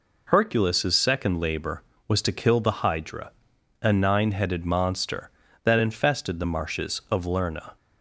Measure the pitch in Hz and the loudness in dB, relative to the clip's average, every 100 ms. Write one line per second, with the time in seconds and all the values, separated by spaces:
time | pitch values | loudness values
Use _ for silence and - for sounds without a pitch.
0 | _ _ - 190 214 117 92 - 92 - | _ _ 2 2 4 0 2 0 0 0
1 | - 135 101 87 82 78 78 - _ _ | 0 0 0 0 0 -2 -4 -8 _ _
2 | - 107 - - 117 117 110 95 101 80 | -2 0 0 0 2 4 2 0 -2 -2
3 | 78 - - _ _ _ _ _ 110 98 | -6 -12 -14 _ _ _ _ _ 2 4
4 | 98 101 107 98 95 87 87 87 92 92 | 4 4 2 0 -2 -2 0 2 2 -2
5 | - - - _ _ _ - 113 113 - | -6 -8 -10 _ _ _ 2 2 2 0
6 | 151 135 - 85 85 80 78 - 78 - | -2 0 -4 -4 -2 -2 -4 -6 -6 -8
7 | _ 92 87 90 90 78 - - _ _ | _ -2 0 -2 -2 -6 -12 -20 _ _